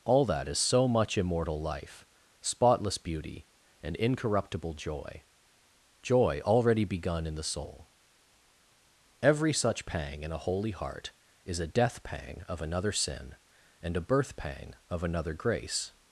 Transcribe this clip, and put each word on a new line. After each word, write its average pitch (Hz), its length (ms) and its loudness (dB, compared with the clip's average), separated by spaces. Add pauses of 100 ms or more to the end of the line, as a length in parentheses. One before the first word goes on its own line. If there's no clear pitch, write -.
All 131 220 6
that 71 220 0
is 73 100 -4
so 127 300 4
much 113 300 4
immortal 82 440 0
life, - 460 -8 (340)
spotless 117 560 4
beauty, 78 480 -8 (380)
and 78 120 -4
incorruptible 104 800 0
joy - 500 -8 (800)
joy 101 420 4
already 113 380 6
begun 87 440 -2
in 78 80 -6
the 78 80 -8
soul. - 440 -8 (1300)
Every 151 300 6
such - 320 0
pang 73 400 -6
in 80 80 -6
a 80 60 -4
holy 98 340 -2
heart - 400 -8 (320)
is 87 160 -4
a 82 80 -2
death 117 380 0
pang - 440 -12
of 90 140 -8
another 90 300 -2
sin 69 420 -6 (480)
and 85 140 -4
a 87 60 0
birth 135 340 0
pang - 400 -10 (140)
of 85 120 -4
another 85 320 -2
grace. - 600 -4 (180)